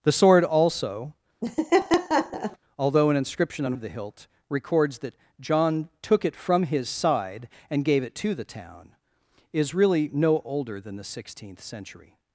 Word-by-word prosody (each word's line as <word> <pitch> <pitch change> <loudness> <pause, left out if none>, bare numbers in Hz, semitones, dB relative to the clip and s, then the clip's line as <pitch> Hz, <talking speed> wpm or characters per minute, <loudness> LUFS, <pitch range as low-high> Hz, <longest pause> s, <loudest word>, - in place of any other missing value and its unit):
The 150 - +4
sword 185 +3 +8
also, 160 -4 0 1.6
although 150 +2 +3
an 145 - +3
inscription 145 +2 -2
on 130 -1 -3
of 130 - -6
the 110 - -10
hilt 105 -3 -12 0.2
records 145 -2 0
that 135 -4 -10 0.2
John 155 +2 0
took 215 -2 +2
it 165 -5 -2
from 180 0 +1
his 140 -7 -3
side 110 +5 -2 0.2
and 145 -1 -1
gave 140 -3 +2
it 115 - -10
to 210 -1 -3
the - - -8
town, 90 -4 -17 0.6
is 150 -1 -1
really 180 -6 +3
no 155 +2 +2
older 130 -8 -6
than 100 -1 -13
the 100 - -14
sixteenth 105 -3 -13
century. 105 -5 -15
145 Hz, 155 wpm, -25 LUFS, 120-160 Hz, 1.6 s, sword